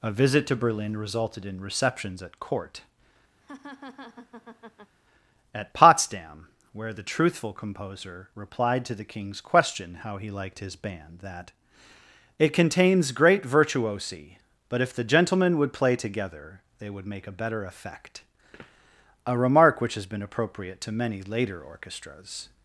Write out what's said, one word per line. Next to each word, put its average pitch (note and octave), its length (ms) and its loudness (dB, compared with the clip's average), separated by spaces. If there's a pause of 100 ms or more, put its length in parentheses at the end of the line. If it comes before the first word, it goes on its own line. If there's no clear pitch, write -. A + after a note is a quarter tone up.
A A2 80 -2
visit C3+ 360 4
to C#3 80 0
Berlin G#2+ 420 -2
resulted G#2+ 480 -4
in F#2+ 160 -10
receptions G2 600 -4
at - 160 -18
court, - 420 -6 (2750)
at G#2 220 -10
Potsdam, F2 720 2 (260)
where A2 200 -10
the G#2 100 -12
truthful D#3 500 0
composer G2 840 -12
replied B2 500 -2
to A#2+ 80 -6
the G#2 100 -10
king's G2+ 360 -10
question, F2+ 640 2
how G#2 120 -10
he G#2 140 -10
liked G2 300 -10
his F#2+ 160 -10
band, E2+ 460 -14
that: F2+ 300 -14 (840)
"It D#3 160 4
contains F3+ 560 6
great D#3+ 340 6
virtuosi, A2 920 0 (300)
but B2 120 -2
if B2 140 -2
the B2 80 -4
gentlemen F3 560 4
would C#3+ 160 0
play B2 220 4
together F#2+ 640 -8 (160)
they G#2 100 -10
would G2 200 -10
make G2 180 -10
a G2+ 60 -12
better A2 320 -6
effect" - 580 -16 (1040)
a B2 140 0
remark C#3 420 8
which A#2 140 -2
has G#2 100 -6
been G#2 160 -8
appropriate G2 600 -6
to A2+ 100 -8
many A2 320 -4
later G2 400 -4
orchestras. D#2 880 -16 (140)